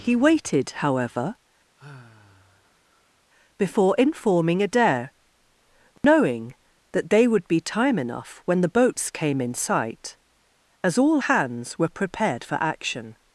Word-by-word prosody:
He 240 0 +1
waited, 260 - +2
however, 125 -4 -2 2.2
before 195 0 +2
informing 195 - +2
Adair, 165 - +2 0.8
knowing 140 - +3 0.4
that 160 - -3
they 225 +3 +6
would 210 -6 +1
be 165 -1 +1
time 235 - 0
enough 120 -2 -9
when 180 0 +1
the 175 - 0
boats 240 0 +2
came 145 -4 -2
in 120 -1 -4
sight, 115 -2 -3 0.7
as 185 +2 0
all 295 +4 +4
hands 135 - -1
were 165 - 0
prepared 190 - -3
for - - -7
action. 125 -7 -4
180 Hz, 115 wpm, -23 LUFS, -, 2.2 s, they